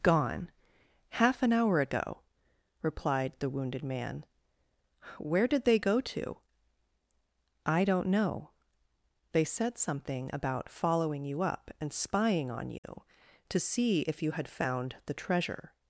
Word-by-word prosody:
"Gone, - - +3 0.6
half 245 +3 +4
an 235 -2 +6
hour 225 -8 +4
ago," 140 - -2 0.6
replied 140 -3 -1
the 140 -2 -3
wounded 130 0 -4
man. 125 - -5 0.9
"Where 175 +10 +3
did 280 -2 +2
they 235 -3 +7
go 210 +4 +3
to?" - - -6 1.3
"I 165 +5 +4
don't 190 -2 +2
know. 205 +3 +1 0.8
They 160 -1 +4
said 230 +8 -1
something 135 - -3
about 135 -3 -3
following 165 -4 0
you 140 +5 -4
up 190 - -3
and 150 -2 -5
spying 195 - +2
on 65 - -7
you, - - -13 0.5
to 185 - +1
see 225 -5 +4
if 155 +1 -3
you 155 0 0
had - - -5
found 125 0 -3
the 145 - -4
treasure." 175 +1 -2
160 Hz, 135 wpm, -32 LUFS, 135-200 Hz, 1.3 s, they